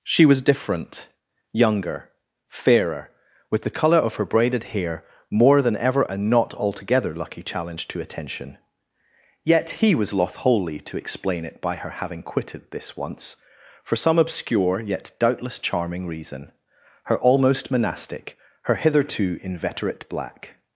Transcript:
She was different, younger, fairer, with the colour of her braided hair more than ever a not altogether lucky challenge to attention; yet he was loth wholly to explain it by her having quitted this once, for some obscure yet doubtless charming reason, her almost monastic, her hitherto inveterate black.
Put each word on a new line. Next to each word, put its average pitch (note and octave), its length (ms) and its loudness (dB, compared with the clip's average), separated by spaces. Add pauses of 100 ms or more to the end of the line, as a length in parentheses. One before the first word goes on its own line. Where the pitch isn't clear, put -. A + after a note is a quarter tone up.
She - 220 6
was C#3 160 6
different, - 680 -2 (440)
younger, G2+ 560 0 (400)
fairer, F2 600 2 (400)
with A2 100 0
the - 80 -4
colour D#3+ 300 2
of A#2+ 160 0
her G#2+ 100 -2
braided A#2 400 2
hair F2 380 -4 (260)
more C3 320 6
than A#2+ 160 0
ever B2+ 260 0
a G2 140 -4
not A2+ 380 2
altogether G#2 600 -2
lucky E2 280 -10
challenge E2+ 460 -6
to F2 100 -6
attention; D2 580 -10 (840)
yet E3 380 0
he A3 120 4
was A2 180 0
loth F#2+ 260 0
wholly F#2 420 0
to - 180 -10
explain F2 480 -4
it - 160 -12
by F2 140 -2
her E2 160 -10
having E2+ 320 -8
quitted - 480 -6
this - 260 -10
once, - 380 -4 (480)
for - 120 -2
some E3 220 4
obscure G2+ 600 2
yet G#2 400 -4
doubtless A#2+ 400 0
charming F2 480 -4
reason, D#2 440 -8 (520)
her - 160 0
almost C3 500 4
monastic, - 680 -2 (240)
her A#2+ 100 0
hitherto B2 680 0
inveterate - 680 -6
black. - 460 -8 (200)